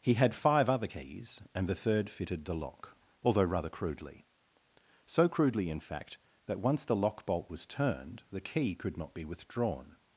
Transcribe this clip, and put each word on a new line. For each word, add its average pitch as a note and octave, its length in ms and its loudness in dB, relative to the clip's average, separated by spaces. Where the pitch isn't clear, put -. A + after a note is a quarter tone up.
He A#2+ 140 4
had A#2+ 180 4
five D3 340 4
other A#2 200 2
keys D#2 580 -12
and F#2+ 120 0
the F#2 80 0
third G#2+ 340 2
fitted E2+ 360 -6
the F2 100 -4
lock, - 420 -8
although F#2+ 320 4
rather D#2+ 160 -2
crudely; D2+ 560 -8
so E3+ 240 4
crudely A2 400 2
in D#2 100 -2
fact - 380 -10
that F#2+ 120 -2
once C3+ 240 0
the A2+ 140 2
lock G2+ 260 0
bolt F2 260 -2
was E2 160 -10
turned F#2 640 -4
the F#2+ 100 -6
key A#2+ 320 -2
could F2 240 -6
not D#2 160 -8
be E2 100 -8
withdrawn. E2 760 -4